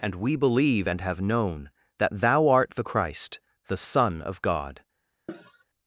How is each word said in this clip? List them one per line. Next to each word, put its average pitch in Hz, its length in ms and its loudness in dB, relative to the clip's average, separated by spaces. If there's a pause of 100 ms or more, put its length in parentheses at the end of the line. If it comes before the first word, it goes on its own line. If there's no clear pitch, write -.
And 98 140 -4
we 117 200 -2
believe 123 540 2
and 90 160 -2
have 90 180 -4
known 95 500 -2 (280)
that - 140 0
Thou 120 340 2
art 131 240 4
the 117 140 -6
Christ, - 580 -2 (280)
the 92 100 -2
Son 101 420 0
of 92 220 -8
God." 73 400 -4 (1040)